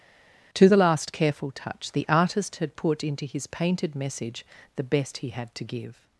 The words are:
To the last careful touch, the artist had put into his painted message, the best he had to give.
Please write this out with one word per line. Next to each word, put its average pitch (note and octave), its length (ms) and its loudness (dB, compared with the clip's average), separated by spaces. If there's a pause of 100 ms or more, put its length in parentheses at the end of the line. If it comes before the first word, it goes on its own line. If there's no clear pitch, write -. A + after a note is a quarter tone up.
(540)
To F#3+ 140 8
the G3+ 100 8
last E3+ 360 4
careful D3 380 -2
touch, - 420 -12
the C#3+ 160 -2
artist F3 480 2
had D#3 200 -6
put D3+ 280 -2
into D3 200 -6
his C#3 220 -8
painted F3 480 -2
message, C3 500 -8 (300)
the C#3+ 80 -4
best C#3 360 0
he C3 100 -8
had A#2 260 -10
to - 100 -10
give. A#2 360 -10 (180)